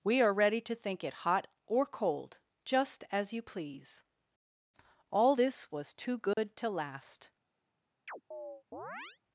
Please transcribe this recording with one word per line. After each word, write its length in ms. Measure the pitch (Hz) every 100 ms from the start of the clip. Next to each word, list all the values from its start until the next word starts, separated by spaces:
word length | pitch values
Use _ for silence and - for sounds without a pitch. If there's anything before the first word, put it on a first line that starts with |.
We 180 | 196 254
are 120 | 226
ready 280 | 196 208 226
to 120 | 220
think 300 | 226 202 185
it 180 | 147 -
hot 260 | 175 185 - _ -
or 180 | 233
cold, 540 | 277 - 196 143 135 - _ _
just 380 | - 262 269 - -
as 220 | 196 202
you 100 | 226
please!" 600 | 226 196 151 143 135 - _ _ _ _ _ _ _ - _ _ _
All 240 | 202 247
this 400 | 269 262 - -
was 200 | 147 143
too 240 | - - 247
good 380 | 190 202 214 -
to 140 | 233
last! 600 | 185 147 135 - - - _ _ _ _ _ _ _ - - _ 605 587 571 _ - 453 719 906 - _